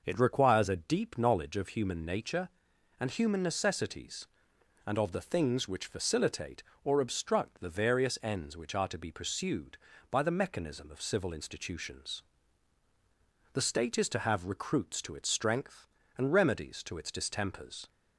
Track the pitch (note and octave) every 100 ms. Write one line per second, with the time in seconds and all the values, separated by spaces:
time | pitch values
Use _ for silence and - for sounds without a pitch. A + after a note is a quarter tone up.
0 | - G2+ B2 - C3+ A2 A2 F#2 - F3
1 | A3+ - A#2 G2+ D2 G2+ F#2 - G2 E2+
2 | D#2+ G2 - E3 F#3 _ _ _ _ _
3 | G#3+ - A3+ G3+ F3+ - G#3 - G#2 -
4 | A#1+ - - _ _ _ _ _ - G#2+
5 | G#2 F#2 - F3+ C3+ B2+ - F#2 - -
6 | - A#3+ F#3+ - C#2+ C#2 - _ C#3+ C#3+
7 | B2 - - A3 - - F2+ E2+ A2 B2+
8 | C3 - A2 G2+ D2 E2+ D#2 G2+ F#2+ E2+
9 | D#2+ - - - F#3 G#2+ C2 - - -
10 | _ B2+ D3+ F3 F#3+ - D#2+ - - D2+
11 | - A2 F2+ D#2+ - - - E2 - C2
12 | - - _ _ _ _ _ _ _ _
13 | _ _ _ _ _ C3+ - - A#3+ A3+
14 | - A#2 A2+ G#2 F2 G2+ - D3 F#2+ -
15 | - D2 - - A2 A#2+ - - - _
16 | _ - C3 F#3 E3+ F#2+ C2+ - - F2
17 | - - - - G2 - C2+ - - _
18 | _